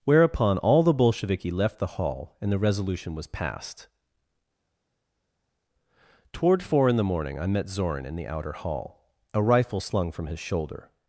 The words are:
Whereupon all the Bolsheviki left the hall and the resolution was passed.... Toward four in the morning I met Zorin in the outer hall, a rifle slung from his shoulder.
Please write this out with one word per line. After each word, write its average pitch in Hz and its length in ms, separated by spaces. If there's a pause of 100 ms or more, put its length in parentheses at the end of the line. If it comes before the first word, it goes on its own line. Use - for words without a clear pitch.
Whereupon 139 540
all 139 300
the 165 80
Bolsheviki 110 580
left 95 280
the 95 160
hall 69 460
and 101 120
the 98 60
resolution 95 560
was 78 120
passed.... - 600 (2500)
Toward 185 320
four 135 260
in 120 80
the 110 80
morning 78 340
I 80 80
met 98 220
Zorin 87 400
in 73 80
the 82 140
outer 76 240
hall, - 580 (240)
a 107 80
rifle 120 380
slung 90 320
from 80 160
his 78 100
shoulder. - 540 (160)